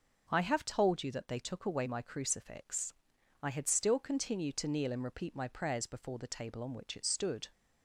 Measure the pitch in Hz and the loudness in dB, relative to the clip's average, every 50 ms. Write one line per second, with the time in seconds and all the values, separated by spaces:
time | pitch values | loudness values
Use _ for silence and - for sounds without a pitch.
0 | _ _ _ _ _ - 165 170 180 190 285 311 - - - - 208 190 175 - | _ _ _ _ _ 2 2 2 4 4 2 2 2 -2 4 6 6 6 6 4
1 | - 135 120 127 - - 127 123 - - 185 - - 208 165 139 127 127 120 120 | -2 -2 -2 -4 -4 -2 -4 -4 -2 -4 -8 -2 -2 0 0 2 0 0 -2 -4
2 | 120 - - 147 135 - - - - - - - - - - - - - - _ | -6 -6 -6 -4 -2 -2 -2 -4 -4 -12 -14 -14 -10 -6 -4 -4 -4 -6 -8 _
3 | _ _ _ _ _ _ _ _ - 143 123 151 143 - - - - 208 233 269 | _ _ _ _ _ _ _ _ -6 -4 -4 0 2 2 2 4 6 6 4 4
4 | - - 277 269 - - 233 190 165 143 139 - - 151 147 151 139 127 123 123 | 4 0 0 0 0 0 0 0 0 0 -2 0 0 2 2 2 2 2 0 -2
5 | 127 127 - - 175 160 - 135 131 127 - - 180 156 127 117 - - - 123 | -2 -4 -4 -4 -6 -6 -4 -4 -6 -4 -4 -4 -2 0 0 0 -2 -4 -8 -10
6 | - - 127 117 123 - - - 120 117 110 113 120 131 131 - - - - - | -8 -8 -6 -6 -6 -8 -6 -6 -6 -6 -4 -6 -6 -4 -6 -8 -8 -10 -10 -4
7 | - - - - 202 185 127 110 - - - _ _ _ _ _ | -2 -2 0 0 0 0 0 -2 -6 -12 -14 _ _ _ _ _